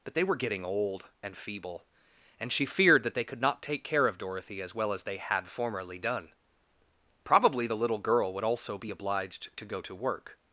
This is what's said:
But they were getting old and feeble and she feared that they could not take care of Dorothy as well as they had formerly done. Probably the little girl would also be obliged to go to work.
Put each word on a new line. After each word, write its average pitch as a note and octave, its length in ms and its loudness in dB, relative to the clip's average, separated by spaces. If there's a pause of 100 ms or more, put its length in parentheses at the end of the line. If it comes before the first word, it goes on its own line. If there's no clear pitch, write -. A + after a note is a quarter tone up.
But - 100 -10
they E3 100 2
were F#3 120 2
getting G#2 300 -2
old G2 440 -2 (120)
and G2 160 -10
feeble F#2 480 -10 (560)
and A#2+ 100 -4
she - 140 0
feared D#3 380 6
that A#2 100 -2
they A#2+ 100 -2
could A#2+ 160 -8
not C3+ 220 2
take C#3+ 220 -6
care C#3+ 240 2
of G2 100 0
Dorothy F#2+ 460 -8
as F2+ 100 -10
well G#2+ 200 0
as F#2+ 100 -6
they G2 140 -6
had F#2 300 0
formerly F#2+ 520 -4
done. G2+ 320 -4 (920)
Probably D3+ 440 4
the A2+ 100 0
little A2+ 240 2
girl G#2+ 340 4
would G2 120 -2
also A2 340 -2
be G#2 160 -8
obliged G2 680 -4
to - 80 -12
go G2+ 180 -6
to F#2+ 120 -10
work. G2 460 -6 (120)